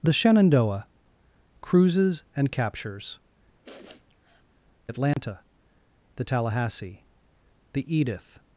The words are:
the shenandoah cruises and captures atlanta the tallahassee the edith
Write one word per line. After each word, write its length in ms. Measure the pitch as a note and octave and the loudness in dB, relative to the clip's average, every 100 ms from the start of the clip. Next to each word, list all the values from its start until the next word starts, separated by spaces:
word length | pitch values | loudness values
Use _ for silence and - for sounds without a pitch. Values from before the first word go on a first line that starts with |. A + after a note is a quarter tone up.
the 100 | D#3 | 0
shenandoah 720 | D3+ A3+ A3 F#3+ C#3 A2 G2 - _ _ _ _ _ _ _ | 2 4 6 6 4 2 -4 -12 _ _ _ _ _ _ _
cruises 600 | - F3+ F3+ F3 F#3+ E3 _ | 0 4 4 2 0 -2 _
and 160 | - C#3 | -4 -2
captures 680 | - A2+ - G#2+ G2 - - _ _ _ _ - - - - _ _ _ _ _ _ _ _ - | -2 -4 -6 -14 -12 -16 -18 _ _ _ _ -20 -20 -20 -20 _ _ _ _ _ _ _ _ -14
atlanta 540 | A#2 C#3+ C#3+ - G2 _ _ _ _ _ _ _ - | -4 -2 -2 -4 -12 _ _ _ _ _ _ _ -10
the 80 | |
tallahassee 800 | A#2 B2+ A#2 A#2 A#2 - F#2+ G2 _ _ _ _ _ _ _ | -4 -2 -2 -2 -4 -6 -14 -18 _ _ _ _ _ _ _
the 200 | C#3 C#3 | -8 -2
edith 460 | D#3+ B2+ F#2 - - _ | -2 -2 -4 -14 -20 _